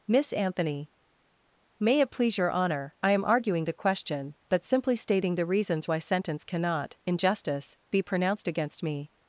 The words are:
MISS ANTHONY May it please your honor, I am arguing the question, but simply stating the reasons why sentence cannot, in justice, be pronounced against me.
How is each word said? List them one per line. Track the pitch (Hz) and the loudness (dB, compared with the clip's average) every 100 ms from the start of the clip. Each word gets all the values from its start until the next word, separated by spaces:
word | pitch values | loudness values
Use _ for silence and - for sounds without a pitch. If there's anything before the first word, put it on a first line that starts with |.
| - | 4
MISS | 240 294 | 2 2
ANTHONY | - 190 185 165 143 151 _ _ _ _ _ _ _ _ _ | 0 0 0 -2 -2 -8 _ _ _ _ _ _ _ _ _
May | 214 285 | 2 4
it | 277 | 2
please | - 240 208 | 2 0 2
your | 180 | 0
honor, | - 185 147 139 _ | 2 0 -2 -6 _
I | 190 | 2
am | 202 | 2
arguing | 196 240 226 170 | 4 2 2 0
the | 160 | -2
question, | - 196 190 - 143 139 - _ | 0 0 0 -2 -4 -6 -14 _
but | 180 | -2
simply | - 262 254 240 | 2 0 2 -2
stating | - 190 180 175 | 2 0 2 0
the | 170 | 0
reasons | 196 208 160 156 | 0 0 -2 0
why | 160 | -4
sentence | - 185 185 151 | 0 -2 -2 -6
cannot, | - 170 175 160 139 - | -6 -2 -2 -2 -6 -8
in | - 180 | -4 0
justice, | 185 208 - 143 - - _ | 2 0 -4 -4 -6 -16 _
be | 196 | -2
pronounced | - 180 185 202 - | 0 0 0 0 -2
against | 160 147 - | -2 -4 -4
me. | 160 147 147 _ | -4 -4 -8 _